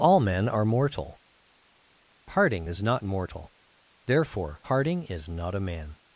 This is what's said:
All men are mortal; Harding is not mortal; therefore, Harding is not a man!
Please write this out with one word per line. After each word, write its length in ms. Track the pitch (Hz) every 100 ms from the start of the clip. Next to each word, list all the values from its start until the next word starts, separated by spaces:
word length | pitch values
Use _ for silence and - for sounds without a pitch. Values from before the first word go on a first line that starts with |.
All 180 | 156 190
men 300 | 104 92 113
are 160 | 110
mortal; 560 | 107 117 143 - 71 - _ _ _ _ _ _ _ _ _ _ -
Harding 400 | - 190 98 82
is 160 | 87
not 180 | 107 123
mortal; 500 | 98 98 90 - 78 _ _ _ _ _
therefore, 540 | - 139 156 101 78 76
Harding 360 | - 131 143 180
is 220 | 160 87 76
not 280 | 82 90
a 40 | 98
man! 380 | 95 85 76 76 _